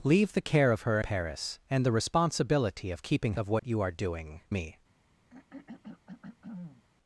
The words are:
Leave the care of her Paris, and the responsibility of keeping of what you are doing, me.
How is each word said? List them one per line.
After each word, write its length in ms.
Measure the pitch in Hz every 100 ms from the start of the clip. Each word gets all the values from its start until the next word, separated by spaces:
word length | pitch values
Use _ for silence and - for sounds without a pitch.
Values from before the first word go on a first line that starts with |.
Leave 300 | 135 180 208
the 80 | -
care 300 | - 156 135
of 100 | 113
her 180 | - 107
Paris, 600 | 107 101 82 71 - - _
and 140 | 135
the 60 | 127
responsibility 960 | 113 - 165 170 - 131 147 110 - 95
of 120 | 85
keeping 320 | - 143 120 98
of 100 | 101
what 200 | 110 131
you 160 | 110
are 80 | 92
doing, 500 | 85 95 82 78 78 _
me. 300 | 98 80 - _ _ _ _ _ 254 _ 277 - - 214 - - - - - - 196 170 123 _ _